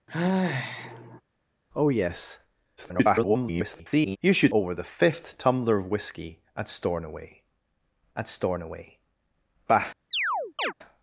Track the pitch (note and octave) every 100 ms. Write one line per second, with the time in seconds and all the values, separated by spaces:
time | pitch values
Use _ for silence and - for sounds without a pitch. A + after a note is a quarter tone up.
0 | _ D#3+ F3+ F#3+ F#3 C3 C3 - - -
1 | - - _ _ _ _ _ C#3+ D3 A#2+
2 | F2 F2 - - _ _ _ - - F2+
3 | G#2+ F#2 F2+ A#2 A#2+ E2+ G2 - - D3+
4 | D3+ G2 F#3 F#3+ - G#2+ F2+ F2 F2 -
5 | E3+ - - - C3 B2+ A#2 G#2 F#2 G2+
6 | - - E2 E2 _ - - - F#2+ E2+
7 | D#2+ D#2+ D#2+ _ _ _ _ _ _ _
8 | _ - A2 - G2 F2 E2 E2+ E2 _
9 | _ _ _ _ _ _ - A2 - -
10 | _ - - A5 A#4 - A4+ - - _